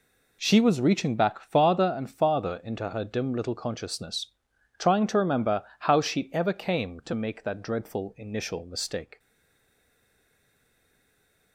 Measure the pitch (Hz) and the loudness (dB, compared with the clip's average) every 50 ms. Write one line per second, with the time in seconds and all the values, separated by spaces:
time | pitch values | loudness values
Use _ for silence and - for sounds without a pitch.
0 | _ _ _ _ _ _ _ _ - - 196 220 233 240 175 127 120 160 202 - | _ _ _ _ _ _ _ _ 2 6 6 8 8 6 4 4 4 4 4 4
1 | - 147 117 110 110 104 - - - _ - 147 151 170 185 180 185 185 139 131 | 0 -2 2 2 2 0 0 -4 -20 _ 4 4 6 6 4 4 2 0 0 -4
2 | 131 - - - 160 156 156 139 98 87 87 87 - 110 113 104 113 98 92 113 | -8 -10 -2 0 2 2 2 0 -2 -4 -6 -6 -8 -10 -6 -6 -6 -6 -4 -6
3 | 104 107 - 123 131 135 123 120 113 127 117 - - 120 110 - 104 92 - - | -6 -2 -2 -2 -2 -2 -2 -4 -4 -4 -6 -4 -4 -6 -6 -6 -8 -8 -8 -8
4 | - 82 - - - _ _ _ _ _ _ _ _ _ _ _ - 175 185 208 | -8 -8 -8 -10 -10 _ _ _ _ _ _ _ _ _ _ _ 2 2 4 4
5 | 214 196 - 208 196 175 143 123 110 110 104 101 - - - _ - - 147 156 | 2 2 2 2 2 2 0 0 2 2 0 0 -2 -8 -20 _ 2 4 4 4
6 | 151 - - 147 131 - - 160 170 196 190 - - - 180 156 107 90 87 82 | 4 0 -4 -4 -4 -2 -4 -2 -2 -2 -2 -4 -4 -2 -2 -2 -2 -6 -8 -14
7 | _ - 123 113 110 110 110 - _ 101 98 104 101 - 113 113 104 - - 104 | _ -6 -4 -4 -4 -4 -6 -6 _ -8 -8 -6 -6 -4 -4 -4 -4 -6 -8 -6
8 | 98 98 - - 110 104 104 110 - - 95 85 85 87 90 - - - - 90 | -6 -6 -12 -14 -12 -6 -6 -6 -4 -4 -8 -8 -8 -10 -10 -8 -8 -6 -6 -8
9 | 78 _ - _ _ _ _ _ _ _ _ _ _ _ _ _ _ _ _ _ | -8 _ -20 _ _ _ _ _ _ _ _ _ _ _ _ _ _ _ _ _
10 | _ _ _ _ _ _ _ _ _ _ _ _ _ _ _ _ _ _ _ _ | _ _ _ _ _ _ _ _ _ _ _ _ _ _ _ _ _ _ _ _
11 | _ _ _ _ _ _ _ _ _ _ | _ _ _ _ _ _ _ _ _ _